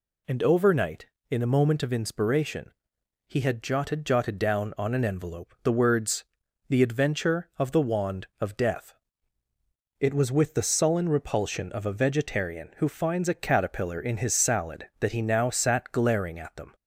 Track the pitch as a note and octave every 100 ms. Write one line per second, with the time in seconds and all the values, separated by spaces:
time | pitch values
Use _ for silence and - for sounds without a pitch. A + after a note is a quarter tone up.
0 | _ _ - B2+ A#2 F3 G3 D#3 F2 D#2
1 | - _ _ A#2+ A#2+ C#3 D3 D3+ B2+ B2
2 | A2 - G#2+ D3 D3+ - - _ _ _
3 | _ _ _ D3+ B2+ A#2 - C3+ C#3 D#3
4 | D3+ B2 A#2 G2 G#2+ G#2 G#2 - G#2 B2+
5 | A#2 F#2 F2+ E2 - _ C3 A#2 A#2+ A#2
6 | A2 - - _ _ _ _ C3 B2 A#2
7 | C#3+ D3+ E3+ E3 - - C3 D#3+ C3 A2
8 | G2 F#2+ - _ G#2 G2+ A#2+ - - _
9 | _ _ _ _ _ _ _ _ _ _
10 | C#3 C#3 B2+ C#3 D3+ - - - D#3+ E3+
11 | F3 D3 - A2 G2 - F#2 G#2+ G#2 G2+
12 | C3 D3 - - F2+ E2 D#2 - D#3 -
13 | E3 F3+ F3 - - A2+ F#2 - F2+ E2+
14 | A#2+ A2+ A#2+ - - A2 E2 D2 - _
15 | A2 A#2 A2 A2 B2 - B2+ B2+ - B2+
16 | A#2+ A2 F2+ E2 D#2 - - _